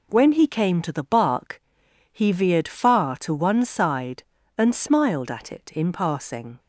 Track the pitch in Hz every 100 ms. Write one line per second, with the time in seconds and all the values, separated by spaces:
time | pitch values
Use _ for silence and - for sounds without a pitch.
0 | _ 214 294 302 311 - 196 175 165 151
1 | 139 226 165 127 _ - _ _ _ _
2 | _ - 208 180 185 170 160 - 247 240
3 | 143 127 - 151 175 226 247 - 175 131
4 | 127 127 _ _ _ - 226 233 - 294
5 | 294 151 123 117 - - - - 170 175
6 | 175 143 - 120 117 120